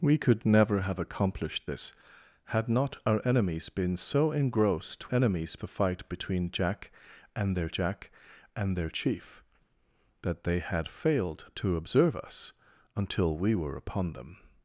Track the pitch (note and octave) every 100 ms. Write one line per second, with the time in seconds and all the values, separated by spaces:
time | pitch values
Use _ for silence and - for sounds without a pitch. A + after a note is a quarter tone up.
0 | D3 D3+ - A2 A2 A2 G#2+ G2+ G2 F2+
1 | E2+ - G2 - D#2+ - - C#2 - -
2 | - - - _ - A2 A2+ A#2 C#3 -
3 | - G#2+ B2+ B2 F#2+ D#2+ - - F2+ F2+
4 | - C#3 D#3 D3 C3+ A2+ G#2 E2 - -
5 | - B2 B2 F2+ E2 - G#2 - F#2+ F2+
6 | - F2 - F#2 F2 - F2+ G2+ - -
7 | - - _ - G2+ F2+ E2 - F2 G#2
8 | - - - - - - G2 F2+ E2 -
9 | C3+ F#2 - - _ _ _ _ _ _
10 | _ _ F#2 E2 F2 F2 - E2+ E2 -
11 | D#3+ C#3+ F2+ D#2 - - G2+ E2+ E2 C3
12 | E3+ - - - - _ _ _ _ -
13 | G2 - E2+ D#2 G2+ G#2 D2+ C#2 - G#2
14 | F2 C#2 C2 F2 - _